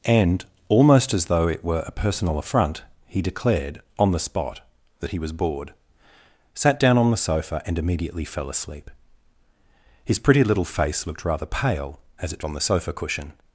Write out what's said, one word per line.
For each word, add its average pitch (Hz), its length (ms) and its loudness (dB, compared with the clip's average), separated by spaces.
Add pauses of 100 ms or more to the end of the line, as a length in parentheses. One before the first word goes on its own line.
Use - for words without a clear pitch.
And, 95 420 4 (220)
almost 131 460 6
as 92 120 -2
though 85 220 2
it 80 160 -4
were 82 220 -2
a - 60 -10
personal 90 480 -2
affront, 82 420 0 (240)
he - 160 -4
declared, 82 600 -2 (180)
on 101 120 4
the 85 80 0
spot, - 420 -6 (380)
that - 120 -6
he 92 80 -4
was 78 120 -6
bored, 78 420 -4 (800)
sat 139 240 2
down 127 180 6
on 117 140 4
the 110 60 0
sofa 78 480 -4
and 85 120 -4
immediately 82 480 -2
fell 69 240 -8
asleep. 73 400 -10 (1160)
His 107 140 0
pretty 139 240 6
little 104 220 2
face - 400 -2
looked 78 200 -10
rather 78 200 -2
pale, 71 540 -4 (220)
as 80 120 -6
it - 120 -10
on 76 100 -6
the 73 60 -8
sofa 87 320 0
cushion. 73 400 -8 (220)